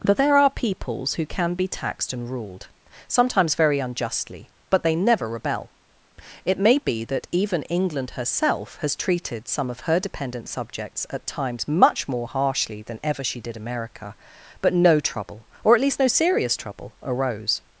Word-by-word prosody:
That 200 - +4
there 285 +1 +5
are 285 0 +7
peoples 165 - -3
who 160 - -2
can 175 +2 -2
be 185 +1 -1
taxed - - -3
and 120 -2 -7
ruled, 105 -8 -9 0.4
sometimes 195 -10 +3
very 150 -3 +3
unjustly, 125 -3 -4 0.2
but 190 - +3
they 165 -1 +2
never 195 - +2
rebel. 115 -1 -4 0.7
It 185 - +1
may 220 +7 +6
be 115 - -2
that 135 +3 -4
even 180 -3 0
England 170 -7 -2
herself 125 - -1
has 150 -2 0
treated 155 - -2
some 140 -3 -1
of 125 0 -8
her 165 +2 +2
dependent 135 - -7
subjects - - -5
at - - -8
times 125 -3 -3
much 155 +4 +5
more 120 -3 -3
harshly 135 -5 -1
than 110 0 -10
ever 150 -2 -2
she 125 -1 -2
did 115 0 -8
America, 115 -2 -8 0.5
but - - +3
no 175 -3 +6
trouble, 110 -5 -5 0.2
or 230 - +8
at 240 - +1
least 275 0 +1
no 265 - +5
serious 330 +8 +3
trouble, - - -11
arose. 125 -5 -1
145 Hz, 170 wpm, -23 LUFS, 120-185 Hz, 0.7 s, or